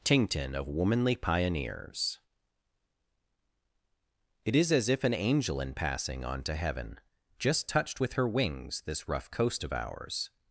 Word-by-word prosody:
Tington 80 - +3
of 70 0 -4
womanly 110 +12 +3
pioneers! 85 -6 -1 2.3
It - - +1
is 165 +3 +6
as 125 -7 +5
if 135 +1 +3
an 130 -2 +4
angel 120 - +2
in 65 0 -5
passing 65 -1 -3
on 65 +1 -5
to 75 +4 -2
heaven 80 -1 -4 0.4
just 140 +5 +2
touched 150 -2 0
with 130 -2 0
her 125 -2 +2
wings 90 - -1
this - - -5
rough - - -3
coast 120 +1 0
of - - -6
ours. - - -4
105 Hz, 145 wpm, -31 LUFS, -, 2.3 s, is